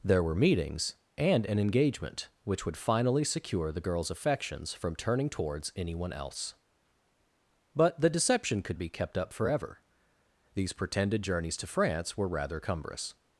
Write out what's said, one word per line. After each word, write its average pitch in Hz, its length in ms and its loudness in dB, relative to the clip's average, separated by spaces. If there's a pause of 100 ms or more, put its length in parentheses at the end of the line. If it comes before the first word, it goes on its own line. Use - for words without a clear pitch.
There 92 200 6
were 80 120 0
meetings, 82 600 2 (220)
and 143 280 4
an 104 140 2
engagement, 104 680 2 (140)
which 98 220 -2
would 85 120 -4
finally 123 460 2
secure 85 480 -2
the 82 100 -4
girl's 85 280 -2
affections 90 640 -2
from 82 220 -4
turning 131 340 0
towards 76 460 -4
anyone 87 360 -4
else. - 440 -8 (1200)
But 160 260 4
the 165 80 6
deception 156 540 2
could 87 160 -4
be 87 100 -4
kept - 280 -4
up 90 160 -2
forever. - 480 -2 (720)
These 95 200 -2
pretended 101 480 0
journeys 85 360 -2
to - 80 -8
France 87 500 0
were 98 120 0
rather 78 320 -2
cumbrous. - 540 -6 (240)